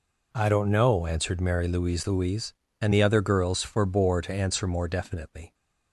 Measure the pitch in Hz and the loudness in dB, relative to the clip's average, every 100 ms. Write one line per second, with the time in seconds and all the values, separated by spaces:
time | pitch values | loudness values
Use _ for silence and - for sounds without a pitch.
0 | _ _ _ 110 107 104 101 104 127 98 | _ _ _ -2 2 2 2 2 4 2
1 | 82 82 - 87 90 87 87 90 87 87 | -2 -4 -4 -2 -2 0 0 -2 -2 -2
2 | 101 95 90 104 - _ _ _ 110 104 | -2 -2 -2 -4 -8 _ _ _ 2 4
3 | 104 110 101 98 90 92 - 113 101 98 | 4 4 4 2 2 -2 -4 0 0 2
4 | 95 90 95 98 95 - 95 87 87 90 | 2 0 -2 -2 -2 -2 -2 -2 -2 -4
5 | - 87 76 - 85 _ _ _ _ | -6 -10 -10 -16 -20 _ _ _ _